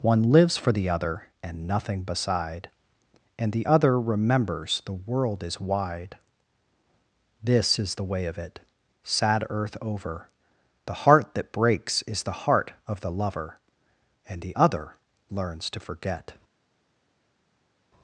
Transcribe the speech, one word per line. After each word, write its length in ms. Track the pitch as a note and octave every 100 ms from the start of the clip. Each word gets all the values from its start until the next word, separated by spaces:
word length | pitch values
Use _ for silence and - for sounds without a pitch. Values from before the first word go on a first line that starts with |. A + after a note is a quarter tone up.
One 300 | A2+ A2+ A2+
lives 260 | D3+ E3+ -
for 140 | -
the 180 | G#2 F#2
other 380 | E2+ E2+ E2+ - _
and 240 | F2 E2 E2+
nothing 340 | G2+ - G2
beside, 680 | F#2 F2 - F2+ E2 E2 - _ _ _ _ _ _ -
And 160 | A2+
the 140 | A2 -
other 340 | D#3 D3 B2+
remembers 800 | A#2 G#2 A2 C3 G2 D#2+ D#2 - -
the 140 | F#2
world 440 | G2 B2+ B2+ G2
is 160 | F2 -
wide. 580 | F#2 G2 F#2+ E2+ F2+ - _ _ _ _ _ _ _ _ _ _ _ _
This 340 | A2 B2 G2 -
is 180 | G2 -
the 80 |
way 220 | F#2+ F#2+ F2
of 120 | E2
it, 220 | E2+ - _ _ _ _
sad 400 | - - A2 G#2+ G#2
earth 260 | G#2+ G#2+ -
over, 480 | A2+ G#2 E2+ E2 - _ _ _ _ _ -
The 180 | G2
heart 300 | C#3+ D3+ A2
that 180 | - -
breaks 500 | - A#2 G2 - -
is 200 | - G#2+
the 220 | - F2+ -
heart 260 | A#2 - - -
of 140 | G#2
the 100 | F#2+
lover, 480 | F2+ G2+ E2 D#2+ - _ _ _ _ _ _ -
And 140 | F#2
the 160 | F2+
other 440 | - D#3 E2+ D2 - _ _ _
learns 360 | G2 F2+ E2 -
to 80 | -
forget. 580 | - E2+ G2 E2+ - - _ _ _ _ _ _ _ _ _ _ _ _ _ _ _ _